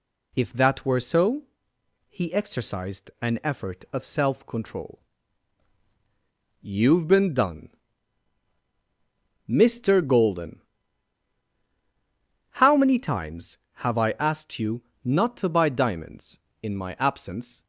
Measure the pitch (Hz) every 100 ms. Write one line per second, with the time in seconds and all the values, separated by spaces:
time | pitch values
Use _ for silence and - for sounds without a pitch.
0 | _ _ _ - 113 120 131 135 135 127
1 | - 165 190 285 - _ _ _ _ _
2 | _ - 175 190 208 - 110 92 92 98
3 | - _ 117 117 151 139 98 90 - 131
4 | - - 139 131 - 117 110 98 - -
5 | _ _ _ _ _ _ _ _ _ _
6 | _ _ _ _ _ _ 107 98 120 175
7 | 156 196 196 123 95 80 - _ _ _
8 | _ _ _ _ _ _ _ _ _ _
9 | _ _ _ _ - 123 233 - - 196
10 | 143 123 110 87 85 - _ _ _ _
11 | _ _ _ _ _ _ _ _ _ _
12 | _ _ _ _ _ - 269 294 269 254
13 | - 107 78 82 82 - _ - 123 113
14 | 110 - 151 151 - - 107 120 _ _
15 | 123 147 240 - 185 165 156 127 123 85
16 | - - - - _ _ 107 98 92 -
17 | 139 - - 95 123 -